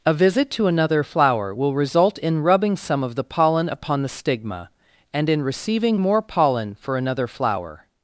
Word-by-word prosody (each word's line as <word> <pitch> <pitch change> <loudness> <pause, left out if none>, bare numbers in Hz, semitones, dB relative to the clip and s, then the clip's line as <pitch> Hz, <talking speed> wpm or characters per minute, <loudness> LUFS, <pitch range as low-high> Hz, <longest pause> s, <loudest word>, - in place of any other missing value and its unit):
A 160 +1 +3
visit 190 - +3
to 220 - 0
another 160 -4 +2
flower 125 - +1
will 140 +5 -1
result 170 +8 +2
in 160 -1 -1
rubbing 195 +3 +3
some 140 -4 -2
of 120 -2 -6
the 135 - -3
pollen 165 +1 +2
upon 145 -3 -3
the 135 - -3
stigma, 110 - -5 0.4
and 150 +2 -2
in 155 -2 +2
receiving 220 - -1
more 200 +3 +2
pollen 130 - 0
for 130 +5 -6
another 130 -1 -2
flower. 85 -7 -5
150 Hz, 180 wpm, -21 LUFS, 130-175 Hz, 0.4 s, A